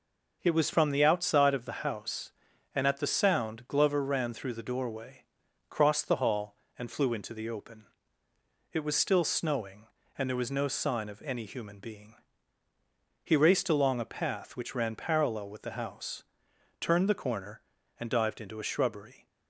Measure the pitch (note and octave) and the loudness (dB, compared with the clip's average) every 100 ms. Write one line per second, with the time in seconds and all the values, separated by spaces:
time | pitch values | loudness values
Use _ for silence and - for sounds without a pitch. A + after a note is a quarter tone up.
0 | _ _ _ _ F3 D#3+ D3+ - D3+ C#3 | _ _ _ _ 0 2 2 2 2 4
1 | D3 F3 - D3 C#3+ C3+ B2 - D3 G#2+ | 4 4 2 4 6 4 -4 -6 -4 -4
2 | - - - _ _ _ _ C#3+ C#3 C#3 | -8 -10 -12 _ _ _ _ 0 0 0
3 | C#3+ - G3+ D#3+ A2 A2+ - C#3 D3 C#3+ | -2 2 2 2 0 -6 -2 4 4 4
4 | C#3 C3+ A#2+ A2+ C3 A2+ A2 B2+ B2+ A2 | 0 0 -2 -4 -6 -4 -4 -2 -2 -6
5 | A#2+ C3 _ _ _ _ _ - D3 D3+ | -12 -16 _ _ _ _ _ 4 4 4
6 | - D#3+ B2 G#2 G#2 _ _ - A#2+ - | 0 2 2 0 -4 _ _ -10 -8 -2
7 | C3+ A2+ - A2 A2+ A2 - A2 G#2+ _ | 0 0 -6 -8 -6 -8 -10 -20 -20 _
8 | _ _ _ _ _ _ _ D#3+ D3+ - | _ _ _ _ _ _ _ -4 -2 -2
9 | - F#3 E3 - D#3+ C#3 G2 G#2 G#2+ _ | 2 2 2 -2 0 -2 -4 -14 -20 _
10 | _ - C3 B2+ A#2+ C3+ C#3+ - D3 A#2+ | _ -4 -2 0 -2 -2 -2 -2 -2 -2
11 | G#2 G2+ D3+ B2 G#2+ C3 G#2+ G2 A2+ G#2 | -4 -8 -6 -6 -6 -8 -10 -10 -12 -12
12 | G#2 - _ _ _ _ _ _ _ _ | -18 -20 _ _ _ _ _ _ _ _
13 | _ _ - D3+ D#3 F#3 - D3 C#3 B2 | _ _ 2 6 6 4 2 2 4 2
14 | A2+ - D3+ G#2+ G#2 - A#2+ B2+ A2+ A2 | -4 -4 -4 -4 -8 -10 -6 -2 -2 -2
15 | - D#3+ C#3 A2 G2+ G2+ A#2 A#2 A2 - | -2 0 2 -2 -8 -8 -8 -6 -6 -8
16 | - - _ _ _ _ _ _ - E3+ | -12 -12 _ _ _ _ _ _ 2 2
17 | G3 G#3 C3+ G#2+ F#2+ A2 _ _ _ _ | 2 0 -2 -4 -6 -16 _ _ _ _
18 | A#2 A#2+ A2 - G2+ A2 G#2 - B2+ G2+ | 0 2 2 -2 -10 -8 -6 0 0 0
19 | G#2+ - _ _ | -14 -20 _ _